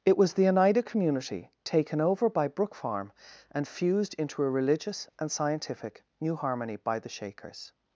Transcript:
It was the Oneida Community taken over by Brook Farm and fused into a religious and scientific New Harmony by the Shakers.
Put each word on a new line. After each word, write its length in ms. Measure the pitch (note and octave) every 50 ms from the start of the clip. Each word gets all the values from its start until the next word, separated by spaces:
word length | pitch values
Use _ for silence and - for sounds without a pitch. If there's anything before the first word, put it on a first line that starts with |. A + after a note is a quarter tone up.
| _
It 140 | F#3+ F#3+
was 160 | - G3 E3+ -
the 140 | G3 F#3+
Oneida 340 | F#3+ F#3 F#3 F#3 G3 G3+ A#3+
Community 680 | A#3 - - A3 F#3 D#3+ C#3+ C3 B2 - G#2+ F2 - _ _ _ _
taken 380 | - - D#3+ D3+ - E3 D3+
over 260 | D#3 F3 G3 F#3+ A#3+
by 200 | A3+ - E3 D3
Brook 260 | C#3 - - G#3 - -
Farm 380 | - - B2 G#2+ G2 G2 G#2 _ _ - - - - - _
and 160 | - C#3+ C#3+
fused 480 | - - - F3+ F3 F#3 G#3 G#3 - -
into 260 | - D#3 C#3+ - -
a 80 | C#3 C3+
religious 580 | C3 C3+ C3 C3+ D3+ D#3+ - G#3 G3 - - - _ -
and 100 | D#3 D3+
scientific 760 | - - D3+ D3 D3+ D#3 - - B2+ - - A2 _ - _ _ _ _
New 160 | D#3 D#3+ E3
Harmony 420 | D#3 D3+ C3+ B2+ A#2+ A#2 A2+ G#2+
by 200 | G#2 _ A2+ A2+
the 120 | A2 - A2+
Shakers. 640 | - - G#2+ G2 - - - - - - - - _ _ _ _ _